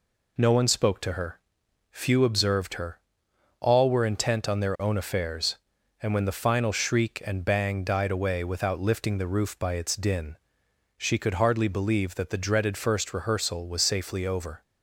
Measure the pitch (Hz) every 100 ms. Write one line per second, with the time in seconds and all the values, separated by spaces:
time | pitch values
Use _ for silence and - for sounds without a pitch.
0 | _ _ _ - 117 120 123 - 110 95
1 | - 87 85 - _ _ _ _ _ -
2 | - 127 127 104 104 98 92 - 87 -
3 | _ _ _ _ _ _ 120 123 131 123
4 | 113 104 - 113 107 101 98 95 104 104
5 | - 98 85 80 - - _ _ _ _
6 | 110 104 98 - 117 120 113 95 - 120
7 | 113 - - 95 90 101 101 98 95 98
8 | 98 92 95 90 87 92 98 90 98 113
9 | 110 98 92 101 104 - 92 87 85 -
10 | 101 92 78 80 _ _ _ _ _ _
11 | - 117 113 90 117 113 110 95 101 110
12 | 92 - 90 101 92 107 104 101 117 107
13 | - 92 113 107 - 87 87 87 - 101
14 | - 98 92 92 85 78 _ _